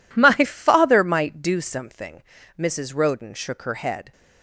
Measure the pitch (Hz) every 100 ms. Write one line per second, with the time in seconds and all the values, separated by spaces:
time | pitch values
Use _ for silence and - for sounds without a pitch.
0 | _ 226 269 240 277 - - 320 320 226
1 | 180 165 151 156 156 180 - 135 120 -
2 | 92 80 _ - - - 165 151 131 135
3 | 151 131 110 - - 123 - 113 131 98
4 | - _ _ _